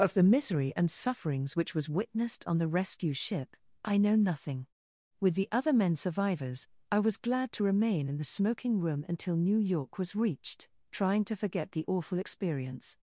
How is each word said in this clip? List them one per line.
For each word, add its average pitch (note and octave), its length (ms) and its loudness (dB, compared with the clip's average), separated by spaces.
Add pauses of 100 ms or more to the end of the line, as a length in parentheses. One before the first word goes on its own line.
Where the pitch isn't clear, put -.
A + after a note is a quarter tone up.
"Of G3 140 2
the F#3 80 6
misery F#3 520 4
and F3 140 2
sufferings C#3+ 640 -2
which E3+ 200 -2
was D3+ 120 -2
witnessed A3 600 -4
on E3+ 100 0
the E3 100 0
rescue E3 460 -2
ship C#3 420 -4 (300)
I G3+ 140 2
know G#3 160 4
nothing. D3+ 500 0 (540)
With F#3 160 2
the F#3+ 160 0
other C4+ 220 2
men F#3+ 220 4
survivors D#3+ 720 -2 (240)
I G3+ 60 2
was G#3+ 200 2
glad B3+ 340 -2
to - 120 -2
remain G3 460 2
in C#3+ 80 -2
the D3+ 80 -4
smoking A3 560 0
room D3+ 300 0
until F3 260 -2
New F#3 220 2
York F#3 400 0
was F#3 180 -4
reached, - 540 -4 (200)
trying G3+ 360 0
to A3 100 -4
forget F#3 360 -4
the - 160 -2
awful F3+ 320 -2
experience. C#3 800 -4 (160)